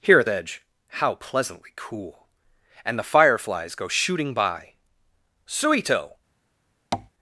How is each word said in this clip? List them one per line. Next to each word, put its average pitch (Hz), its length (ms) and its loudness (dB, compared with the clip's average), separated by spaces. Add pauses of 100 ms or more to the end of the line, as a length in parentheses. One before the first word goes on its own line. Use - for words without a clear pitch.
Here 185 160 8
at 117 100 2
edge, 92 340 -6 (260)
how 131 260 -2
pleasantly 113 600 -6
cool! - 520 -12 (560)
and 117 140 -4
the 107 120 -8
fireflies 110 640 2
go 95 140 -6
shooting 151 460 -2
by, 98 400 -2 (760)
suito! 226 680 -2 (1040)